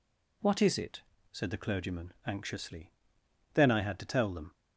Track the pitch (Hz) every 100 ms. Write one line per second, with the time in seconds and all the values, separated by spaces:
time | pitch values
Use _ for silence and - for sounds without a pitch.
0 | _ _ _ _ 202 196 202 120 90 -
1 | _ _ _ - 104 104 - 98 87 87
2 | 87 - - 101 - 101 - 85 - _
3 | _ _ _ _ _ - 139 107 101 95
4 | 98 139 107 87 78 _ _